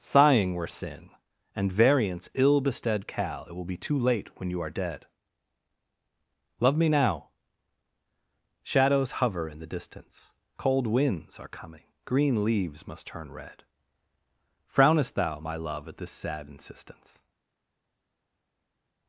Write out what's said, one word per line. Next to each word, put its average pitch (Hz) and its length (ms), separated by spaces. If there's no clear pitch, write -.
Sighing 123 520
were 87 100
sin, 80 460
and 98 160
variance 107 640
ill 143 260
bestead; 117 480
cal 80 380
It 85 100
will 90 100
be 90 120
too - 200
late 120 420
when 92 100
you 90 100
are 78 120
dead! 85 340
Love 135 160
me 165 100
now! 127 440
Shadows 139 500
hover 87 360
in 76 100
the 80 80
distance, - 640
Cold 135 300
winds 110 500
are - 120
coming, - 340
green 131 400
leaves 92 420
must - 200
turn 80 240
red. 73 340
Frownest 143 500
thou, 82 240
my 80 180
Love, 78 300
at 78 100
this 87 140
sad 76 360
insistence? - 760